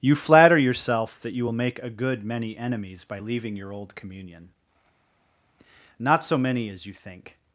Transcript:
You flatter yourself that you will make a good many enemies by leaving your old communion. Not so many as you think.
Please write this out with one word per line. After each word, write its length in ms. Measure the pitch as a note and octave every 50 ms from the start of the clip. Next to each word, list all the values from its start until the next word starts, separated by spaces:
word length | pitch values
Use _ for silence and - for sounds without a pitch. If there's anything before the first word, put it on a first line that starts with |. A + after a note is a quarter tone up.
| -
You 120 | C3+ D3
flatter 420 | C#3+ - - D#3 D#3+ E3 E3+ E3+
yourself 600 | D#3 C3+ B2+ B2 - - - A#2+ A2+ A2+ - - -
that 120 | - A#2+ -
you 120 | B2 A#2+
will 80 | A#2
make 300 | A2+ A#2 B2 B2 B2 -
a 80 | - B2
good 340 | A2+ G#2 B2+ C3 B2+ A2 G#2
many 340 | G#2+ A#2 A#2 A2+ A2 G#2+
enemies 460 | A2+ A#2 B2 B2 G#2+ G2+ F#2 F#2 F2+ -
by 160 | _ G#2
leaving 400 | G2 G#2 A2 A#2+ A#2+ A2 A2+ G#2
your 160 | G2 G2 G2 G2+
old 220 | G2+ G#2 F#2+ -
communion. 540 | - - F#2+ F#2 F#2+ F#2+ F2+ E2+ E2+ F2 F#2 _ _ _ _ _ _ _ _ _ _ _ _ _ _ _ _ _ _ _ _ _ _ - _ _ - - _ _ _
Not 240 | A#2 C3+ D#3 D#3+ -
so 140 | - E3
many 320 | C#3 B2+ C3 B2+ B2 A#2 G#2
as 180 | G2 F2+ E2+
you 40 | G2+
think. 440 | F#2 - _ G2 F2+ F#2 - - _ _ _ _